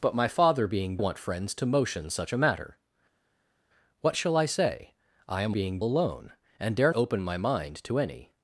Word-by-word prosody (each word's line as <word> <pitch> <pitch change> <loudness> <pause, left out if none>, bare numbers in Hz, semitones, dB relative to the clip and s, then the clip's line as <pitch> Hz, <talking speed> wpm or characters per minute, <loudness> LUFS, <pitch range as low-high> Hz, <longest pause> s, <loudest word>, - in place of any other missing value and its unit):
but - - +1
my 120 0 +3
father 160 -5 +4
being 95 -3 -3
want - - -2
friends 95 +3 -5
to 135 - -2
motion 125 - +1
such 85 - -4
a - - 0
matter! - - +1 1.2
What 160 +1 +2
shall 170 -3 +2
I 160 - +5
say? 150 - -1 0.3
I 95 +1 -3
am 105 +1 -1
being 95 -3 -2
alone, 155 +10 0 0.3
and 110 +1 -2
dare 145 +5 +6
open 120 -4 +1
my 90 -1 -3
mind 75 -5 -2
to - - -1
any. - - -4
110 Hz, 185 wpm, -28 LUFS, 95-140 Hz, 1.2 s, dare